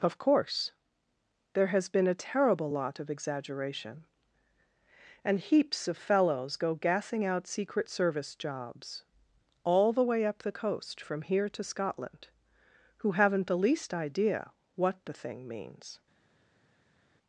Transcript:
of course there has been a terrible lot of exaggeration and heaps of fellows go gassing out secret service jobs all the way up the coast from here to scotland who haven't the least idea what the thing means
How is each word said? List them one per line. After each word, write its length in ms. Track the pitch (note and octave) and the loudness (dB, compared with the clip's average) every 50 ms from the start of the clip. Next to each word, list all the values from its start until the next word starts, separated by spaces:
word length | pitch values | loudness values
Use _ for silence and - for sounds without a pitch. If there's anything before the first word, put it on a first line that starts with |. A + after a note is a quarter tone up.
of 160 | - E3+ - | 2 0 0
course 540 | _ - C4+ C#4+ - - - - - - - _ _ _ _ _ _ _ _ _ _ _ _ _ _ _ _ _ | _ 2 4 4 4 2 0 -6 -6 -6 -8 _ _ _ _ _ _ _ _ _ _ _ _ _ _ _ _ _
there 140 | G3 G3 | 2 2
has 200 | F#3 F#3+ G3 F#3 | 4 4 0 0
been 200 | - - G3 F#3 | 2 2 4 4
a 80 | F#3 F3+ | 4 2
terrible 560 | F#3 - - - C4+ C#4+ B3 F#3+ D#3 D#3+ D3 | 0 -6 -4 2 4 4 4 4 2 0 -2
lot 320 | D3 C#3+ C3+ B2+ C#3+ - | -2 -2 -2 -4 -6 -8
of 100 | D3 D3 | -8 -8
exaggeration 960 | D3+ C#3+ - D3+ D3 C#3+ C3+ - C#3 C#3 C3+ C#3 C#3 - - G#2+ A#2+ D#3 D#3+ _ _ _ _ _ _ _ _ _ _ _ _ _ _ _ _ _ _ - - - - _ _ | -8 -6 -4 -4 -4 -4 -6 -6 -6 -4 -4 -4 -6 -8 -10 -12 -14 -16 -20 _ _ _ _ _ _ _ _ _ _ _ _ _ _ _ _ _ _ -20 -20 -20 -20 _ _
and 160 | G#3 G3 F#3+ | 0 0 0
heaps 480 | - - D#4 D#4 D4 D4 - - - | 2 4 4 4 4 4 -4 -4 -4
of 100 | F3+ E3 | -4 -6
fellows 580 | - - - G#3 G3 F#3 E3+ C#3+ B2+ C3 C#3+ - | -6 0 2 4 6 6 4 2 0 -4 -8 -4
go 200 | - F3 E3 D#3+ | -2 -2 -2 -2
gassing 500 | D#3 - E3+ F3 G3+ - - A#3+ A3 G#3 | 0 2 2 2 0 -2 -4 -4 -2 0
out 220 | F#3+ F#3 F3+ F3+ | 0 0 -2 -4
secret 420 | - - - G3+ - - G#3+ - - | -6 -6 -6 -6 -2 -2 -4 -4 -4
service 460 | - - F#3 E3+ D3 D3+ C3+ - - | -2 0 0 0 0 -2 -8 -8 -12
jobs 680 | _ - D3+ C#3 C3 B2 A#2+ - C3+ - - - - _ _ _ _ _ _ _ _ _ _ _ _ _ | _ -8 -8 -6 -6 -8 -10 -12 -16 -16 -16 -16 -16 _ _ _ _ _ _ _ _ _ _ _ _ _
all 280 | E3+ F3 F#3+ G3+ A3+ | 2 4 6 4 4
the 120 | A3+ B3+ B3+ | 4 2 2
way 200 | A#3+ A#3 A3+ G#3+ | 2 2 2 0
up 200 | G#3 G#3 _ - | 0 -2 _ -6
the 80 | G#3 | -8
coast 500 | G3 - - G#3 F3 - - - - - | -6 -2 -2 -2 -2 -4 -6 -12 -16 -16
from 220 | - - D3+ D3+ | -8 -6 -6 -6
here 280 | D3 - F#3+ F#3+ G3+ G3+ | -2 0 0 0 0 0
to 140 | - - | -4 -8
scotland 640 | G3 - - - G3 F#3+ - - C3 - - - - _ _ _ _ _ _ _ _ _ _ _ _ _ _ | -10 -8 -6 -4 -4 -4 -4 -6 -8 -10 -10 -18 -20 _ _ _ _ _ _ _ _ _ _ _ _ _ _
who 160 | _ - G#3+ | _ -2 0
haven't 340 | E3+ F#3+ G#3 G3+ G3 G3 F#3 | 4 6 4 6 4 0 0
the 100 | - F3+ | 0 0
least 360 | F3 F#3+ A#3 D#4 D#4+ - - | 2 2 2 2 0 -2 -6
idea 580 | F3+ E3+ D#3+ D3 C#3 F#3 G#3 G#3+ D#3+ G2+ - - _ _ _ _ _ | -4 -4 -4 -4 -2 0 0 2 0 -2 -4 -10 _ _ _ _ _
what 220 | - F3+ F#3 F#3+ F#3+ _ | 0 0 0 0 _ _
the 80 | - | -14
thing 340 | C#3+ - - C3 G#2+ B2 C3 | -14 -10 -10 -10 -10 -10 -10
means 540 | B2 A2+ G#2+ D#2 B1+ - - - - - - _ _ _ _ _ _ _ _ _ _ _ _ _ _ _ _ _ _ _ _ _ _ _ _ _ | -10 -10 -10 -10 -12 -14 -16 -18 -20 -20 -20 _ _ _ _ _ _ _ _ _ _ _ _ _ _ _ _ _ _ _ _ _ _ _ _ _